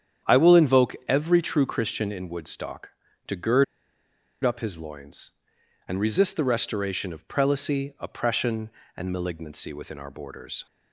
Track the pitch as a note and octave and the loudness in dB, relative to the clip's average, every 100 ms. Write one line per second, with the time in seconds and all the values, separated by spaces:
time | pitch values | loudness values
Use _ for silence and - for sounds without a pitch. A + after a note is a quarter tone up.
0 | _ _ - B2+ E3+ F3 C#3+ C3 B2+ - | _ _ 4 6 8 8 8 6 4 -2
1 | - C3+ D#3 F3 E3 D3+ C3+ - A2+ - | -2 -2 4 2 4 0 0 0 -4 -2
2 | G#2 G2+ F2+ E2+ D#2 - C#2 C#2 - _ | -4 -4 -6 -6 -6 -8 -8 -10 -16 _
3 | _ _ - F2+ A2+ B2+ C#3 _ _ _ | _ _ -8 -4 2 4 2 _ _ _
4 | _ _ _ _ C3 - A2 E2 D#2+ D2 | _ _ _ _ -2 0 -6 -6 -10 -10
5 | C#2+ - - _ _ _ _ _ - F#2+ | -14 -16 -18 _ _ _ _ _ -6 -2
6 | A2 B2 G3 - C3 A#2 - G#2 G2 F#2+ | 0 2 0 0 0 0 -2 -2 -2 -4
7 | F#2+ E2 _ - C#3 C#3+ - C#3 C#3 _ | -6 -8 _ 0 0 0 -2 -2 -4 _
8 | - - A#2+ A2+ A#2+ A2+ G#2+ _ _ - | -12 -4 -2 0 -2 -4 -8 _ _ -8
9 | F#2 F2+ F2+ E2 D#2+ C#2+ - D2 C#2 C#2+ | -4 -2 -4 -6 -10 -8 -8 -10 -12 -12
10 | C#2 C#2 C#2+ C2 B1+ - - _ _ | -12 -12 -14 -14 -12 -12 -12 _ _